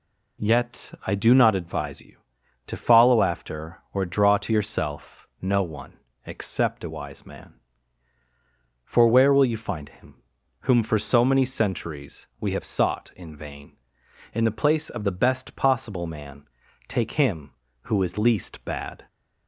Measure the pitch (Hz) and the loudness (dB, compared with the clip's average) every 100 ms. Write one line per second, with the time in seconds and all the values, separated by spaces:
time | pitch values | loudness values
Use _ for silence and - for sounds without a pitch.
0 | _ _ _ _ 104 117 120 - - - | _ _ _ _ 2 2 0 -10 -12 -10
1 | - 101 110 131 117 98 85 90 76 67 | -4 2 6 6 6 4 -4 -4 -4 -8
2 | - _ _ _ _ _ - - - 117 | -16 _ _ _ _ _ -10 -8 4 6
3 | 123 120 92 85 - 78 80 - _ 98 | 6 4 2 -2 -8 -8 -8 -12 _ -6
4 | 92 104 101 101 - 110 101 - 78 73 | -4 2 4 4 2 -2 0 -4 -4 -6
5 | - - _ _ 95 98 87 76 73 _ | -14 -20 _ _ 0 0 0 -8 -14 _
6 | _ _ - - - - 113 - 82 76 | _ _ -14 -10 -8 -2 -2 -2 -10 -8
7 | 71 71 - 71 78 _ _ _ _ _ | -10 -12 -14 -16 -16 _ _ _ _ _
8 | _ _ _ _ _ _ _ _ _ - | _ _ _ _ _ _ _ _ _ 4
9 | 117 123 139 139 131 113 - 80 71 - | 6 6 6 4 2 0 -4 -6 -8 -16
10 | - - _ _ _ _ - 123 110 107 | -20 -20 _ _ _ _ 0 2 2 0
11 | - 120 127 135 127 - 101 92 82 73 | 2 2 4 2 0 0 -2 -2 -8 -10
12 | 71 - - _ 101 92 - - 107 - | -12 -16 -20 _ -4 -2 -4 0 0 -2
13 | - - 82 76 73 71 71 _ _ _ | -12 -14 -12 -10 -12 -12 -18 _ _ _
14 | _ _ - 117 113 110 147 156 - - | _ _ -8 0 0 2 0 0 -2 -4
15 | 104 92 131 127 - - - 120 - 95 | -4 0 0 0 -10 -2 0 0 -4 -6
16 | 85 76 73 69 _ _ _ _ - - | -6 -8 -10 -14 _ _ _ _ -6 -4
17 | 113 - 131 82 73 _ _ _ - 104 | -2 0 0 0 -10 _ _ _ -2 0
18 | 92 - 117 107 - - - 71 73 78 | 0 2 0 0 -4 -10 -8 -6 -8 -12
19 | - _ _ _ | -20 _ _ _